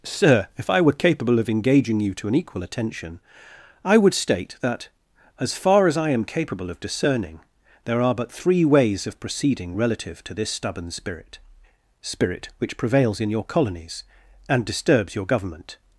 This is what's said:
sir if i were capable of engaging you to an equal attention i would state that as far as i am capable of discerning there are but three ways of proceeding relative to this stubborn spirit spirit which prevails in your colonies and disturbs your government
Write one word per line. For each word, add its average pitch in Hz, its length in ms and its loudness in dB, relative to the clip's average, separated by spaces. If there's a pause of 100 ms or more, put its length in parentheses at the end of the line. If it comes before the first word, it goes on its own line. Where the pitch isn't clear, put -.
sir 117 440 4 (100)
if - 120 -6
i 185 120 2
were 147 120 6
capable 123 440 2
of 113 120 0
engaging 113 500 2
you 101 160 0
to - 120 -8
an 104 80 0
equal 147 280 -4
attention 87 560 -8 (680)
i 208 120 6
would 196 180 6
state - 460 -2
that - 280 -4 (500)
as 127 160 -4
far 190 320 4
as 151 100 2
i 160 120 -2
am 117 160 2
capable 98 440 -6
of 85 100 -10
discerning 101 640 -2 (440)
there 117 160 -2
are 123 140 2
but 117 160 -8
three 175 340 2
ways 131 400 4
of 104 140 -10
proceeding 92 580 -4
relative 104 480 -2
to 95 100 -12
this 104 180 -4
stubborn 90 400 -8
spirit - 480 -12 (640)
spirit - 460 -4 (120)
which - 180 -6
prevails 120 420 2
in 107 100 -2
your 107 140 -2
colonies 90 600 -4 (420)
and 123 180 0
disturbs 113 500 0
your 98 100 -4
government 92 540 -6 (180)